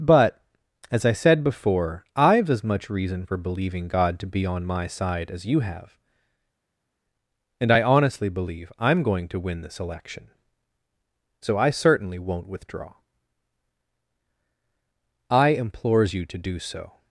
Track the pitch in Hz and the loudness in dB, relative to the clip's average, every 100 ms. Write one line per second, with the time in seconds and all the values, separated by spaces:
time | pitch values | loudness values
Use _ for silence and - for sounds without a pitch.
0 | 156 156 113 _ _ _ _ _ - 120 | 6 6 6 _ _ _ _ _ -4 0
1 | 120 113 165 160 143 - 107 90 85 85 | 0 4 4 4 2 0 0 0 -2 -6
2 | _ - 151 226 175 120 110 101 - 98 | _ 2 4 4 2 -2 0 -2 -2 -4
3 | 92 92 90 92 90 90 95 90 87 92 | -2 -4 -4 -4 -4 -4 -4 -4 -4 0
4 | 87 87 95 98 92 90 90 90 87 - | 0 0 -6 -2 -2 -4 -4 -4 -6 -6
5 | 92 87 85 90 95 156 104 87 85 _ | -4 -4 -8 -10 -2 -2 -2 -8 -16 _
6 | _ _ _ _ _ _ _ _ _ _ | _ _ _ _ _ _ _ _ _ _
7 | _ _ _ _ _ _ 117 117 117 139 | _ _ _ _ _ _ 4 4 6 4
8 | 143 - 101 92 90 82 85 - 117 175 | 4 -2 -4 -4 -8 -8 -14 -4 0 2
9 | 123 92 87 90 90 85 82 - 87 82 | 2 -2 -4 -6 -6 -8 -10 -10 -10 -10
10 | - - - _ _ _ _ _ _ _ | -14 -18 -20 _ _ _ _ _ _ _
11 | _ _ _ _ - 101 135 - 165 139 | _ _ _ _ -4 0 0 2 2 2
12 | 95 90 90 87 90 92 - 87 78 _ | -2 -8 -6 -6 -6 -14 -12 -14 -14 _
13 | _ _ _ _ _ _ _ _ _ _ | _ _ _ _ _ _ _ _ _ _
14 | _ _ _ _ _ _ _ _ _ _ | _ _ _ _ _ _ _ _ _ _
15 | _ _ _ 123 143 143 113 - 117 113 | _ _ _ 4 4 2 -4 -4 2 4
16 | 104 95 85 95 95 87 - 92 85 _ | 4 0 -6 -8 -8 -8 -10 -12 -14 _
17 | _ | _